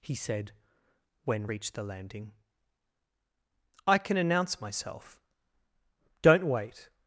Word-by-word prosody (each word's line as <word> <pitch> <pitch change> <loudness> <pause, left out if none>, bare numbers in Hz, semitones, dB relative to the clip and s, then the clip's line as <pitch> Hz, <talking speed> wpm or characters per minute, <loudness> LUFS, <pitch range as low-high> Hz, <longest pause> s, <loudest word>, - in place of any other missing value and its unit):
he 145 - -7
said, 105 -3 -6 0.7
when 105 -1 -3
reached 105 0 -6
the 110 - -8
landing. 100 +2 -12 1.6
'I 195 0 +8
can 200 0 -2
announce 180 -2 +1
myself. 105 0 -9 1.0
Don't 165 +3 +8
wait. 120 -7 -4
110 Hz, 100 wpm, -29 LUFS, 105-170 Hz, 1.6 s, I